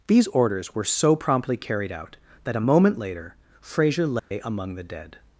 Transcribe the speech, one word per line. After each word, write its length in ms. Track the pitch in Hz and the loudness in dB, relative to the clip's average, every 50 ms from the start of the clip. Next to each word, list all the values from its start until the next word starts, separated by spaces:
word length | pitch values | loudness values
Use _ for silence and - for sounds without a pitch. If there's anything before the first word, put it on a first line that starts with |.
| _ | _
These 180 | - 208 240 226 | 4 4 4 4
orders 460 | - - 131 120 110 101 92 92 - _ | 4 2 2 2 2 0 -4 -6 -6 _
were 100 | 110 101 | -6 -4
so 320 | - - - - 151 160 | -2 -2 2 4 2 2
promptly 420 | 156 - - 135 127 123 - 127 | 2 2 0 0 0 0 -4 -6
carried 340 | 107 - - 113 104 101 92 | -6 -4 -6 -4 -4 -4 -8
out 260 | 90 80 80 - - _ _ _ - _ _ | -10 -12 -14 -16 -20 _ _ _ -20 _ _
that 100 | 120 117 | -6 -4
a 120 | 113 113 | -2 2
moment 360 | 127 143 175 185 202 - | 4 6 6 6 6 2
later 380 | 123 107 95 90 85 85 85 - _ _ _ _ _ | 0 -8 -8 -8 -10 -12 -16 -18 _ _ _ _ _
Fraser 440 | _ - - - 156 151 139 165 170 | _ -6 -2 0 0 2 2 0 -2
lay 360 | 147 123 117 _ _ 98 107 - | -2 -2 -4 _ _ -10 -8 -6
among 320 | 117 107 101 92 95 92 | -6 -6 -6 -6 -8 -10
the 80 | 92 90 | -12 -12
dead. 320 | 87 90 80 78 82 - - _ _ _ | -12 -14 -14 -14 -16 -20 -20 _ _ _